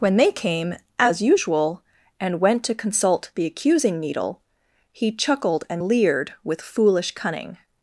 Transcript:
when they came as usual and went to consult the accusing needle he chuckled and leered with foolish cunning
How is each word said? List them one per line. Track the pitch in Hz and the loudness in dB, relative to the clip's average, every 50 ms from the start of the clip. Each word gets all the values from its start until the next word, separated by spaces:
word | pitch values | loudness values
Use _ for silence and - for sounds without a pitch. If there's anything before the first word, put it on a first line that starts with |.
when | 220 196 190 | 2 2 4
they | 208 285 415 | 4 4 2
came | - - - 185 165 165 165 175 - - _ _ _ | 2 -2 -4 -4 -4 -2 -4 -6 -8 -10 _ _ _
as | - 247 240 170 170 | 2 2 2 2 2
usual | 202 254 381 381 - - 160 156 151 156 175 - _ _ _ _ _ _ _ _ | 2 2 2 2 2 0 0 0 0 0 -4 -8 _ _ _ _ _ _ _ _
and | 190 185 175 165 | -4 -4 0 2
went | 185 196 233 240 233 | 2 2 2 2 -2
to | - 226 | -4 -6
consult | 226 - 208 - - - 185 175 - - - _ | -4 -4 -4 -2 0 2 2 2 0 -2 -10 _
the | - 165 | -4 -4
accusing | 160 - - - 277 339 311 - 214 170 165 | -4 -6 -2 2 2 2 4 2 0 0 -2
needle | 156 147 - - 92 98 - _ _ _ _ _ _ _ _ _ _ _ | -6 -6 -4 -4 -4 -6 -6 _ _ _ _ _ _ _ _ _ _ _
he | _ - 240 220 | _ -2 -2 -2
chuckled | 220 - - - 285 277 - 190 165 156 - - | -2 -2 0 0 0 0 0 -2 -2 -2 -4 -6
and | 175 170 | -6 -4
leered | 180 190 240 247 214 170 143 131 147 - - _ _ | 0 0 2 2 4 2 2 0 -4 -6 -10 _ _
with | 156 160 - | -6 -6 -6
foolish | - - - 247 220 208 190 175 170 - | -8 -6 0 4 4 4 4 2 -2 -4
cunning | - - - 185 160 - - - 180 - _ _ _ _ | -10 -6 -6 -6 -6 -6 -10 -14 -16 -20 _ _ _ _